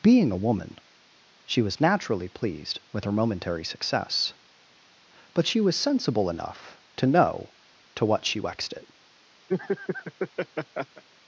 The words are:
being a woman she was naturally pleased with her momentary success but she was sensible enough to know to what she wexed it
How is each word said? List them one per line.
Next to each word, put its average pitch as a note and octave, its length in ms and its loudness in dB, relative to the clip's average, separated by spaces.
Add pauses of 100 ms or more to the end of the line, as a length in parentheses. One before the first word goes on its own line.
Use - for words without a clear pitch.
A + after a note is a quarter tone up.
being A3 300 8
a F2+ 60 0
woman G#2 420 -2 (640)
she - 160 0
was G2+ 180 -2
naturally D3 480 0
pleased E2+ 520 -6 (120)
with G#2 120 -6
her G2+ 80 -2
momentary G2 520 0
success - 720 -4 (1000)
but E3+ 100 4
she - 160 0
was F#3+ 140 4
sensible B2+ 520 0
enough D#2+ 520 -8 (180)
to C3 100 2
know C3+ 440 4 (440)
to - 100 0
what G#2+ 200 0
she - 140 -4
wexed F2 320 -8
it - 180 -14 (2500)